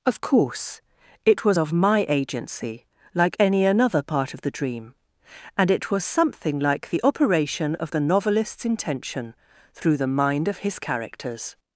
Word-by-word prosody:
Of - - 0
course, - - 0 0.4
it 440 - +5
was 200 -5 +5
of 160 -1 0
my 200 +4 +4
agency, 125 -5 -3 0.3
like 175 0 +2
any 195 -2 +4
another 195 -4 +4
part 140 -2 -3
of - - -14
the 140 - -2
dream, 120 -3 -6 0.6
and 195 -1 +4
it 190 - +1
was 195 -2 0
something 265 - +1
like 145 0 -1
the 170 - -1
operation 165 - +2
of 165 -2 -7
the 155 - -2
novelist's 205 +7 +1
intention 140 - -4 0.4
through 155 -3 +1
the 135 -1 -2
mind 140 +4 +1
of 205 -2 -2
his 200 -2 -3
characters. 120 -3 -6
160 Hz, 160 wpm, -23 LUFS, 140-200 Hz, 0.6 s, it